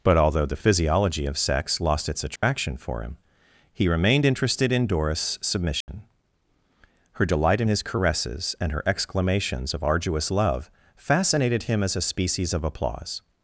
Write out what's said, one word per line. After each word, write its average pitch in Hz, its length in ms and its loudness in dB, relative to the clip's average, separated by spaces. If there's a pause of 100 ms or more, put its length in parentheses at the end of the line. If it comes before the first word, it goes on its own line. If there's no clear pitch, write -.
But 90 140 6
although 76 280 4
the 69 100 -4
physiology 85 680 2
of 71 120 -4
sex - 420 -2
lost 76 300 0
its - 140 -6
attraction 90 540 -4
for 58 240 -6
him, 58 160 -10 (560)
he 98 140 2
remained 98 380 4
interested 131 460 2
in 123 160 2
Doris' 78 540 -2
submission. - 600 -4 (1120)
Her 104 120 0
delight 85 360 2
in 113 80 2
his 104 140 2
caresses 82 760 -2
and 85 120 -2
her 76 140 -4
exclamations 92 880 -2
of 73 100 -6
arduous 80 480 0
love 95 380 0 (260)
fascinated 139 680 0
him 107 200 0
as 95 120 -2
a 90 60 -2
species 92 520 -2
of 82 100 -2
applause. - 580 -6 (220)